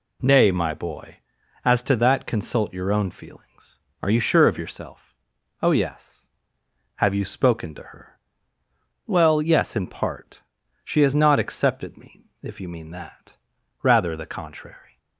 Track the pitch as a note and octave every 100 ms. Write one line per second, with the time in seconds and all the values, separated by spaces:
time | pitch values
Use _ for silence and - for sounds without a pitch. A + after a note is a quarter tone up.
0 | _ _ B2+ C3+ G#2+ F2+ E2 D#2 F2 D2
1 | - - _ _ _ _ B2+ B2 - A#2
2 | A#2+ C3 - A2 - A#2 G#2 F#2 F#2 G#2
3 | G2 - - - _ _ - _ _ _
4 | G2 A2+ - E3+ C3+ F2+ E2 - E2+ -
5 | _ _ _ _ _ _ E3+ C#3+ F2 -
6 | - - _ _ _ _ _ _ _ -
7 | G#2 G2+ F#2+ - B2+ A2+ E2+ D2+ - -
8 | - _ _ _ _ _ _ _ _ _
9 | - F#3 E3 D#3 D#3 D3 - - F#2 -
10 | G#2 - _ - _ _ _ _ - D3+
11 | C#3 D3 D3+ C3+ - - C#3 - - -
12 | - - _ _ - - F2+ E2+ D#2+ F2
13 | E2 - - _ _ _ _ _ C3 A#2
14 | F2+ D#2+ D#2 - D#2 D2+ - - - _
15 | _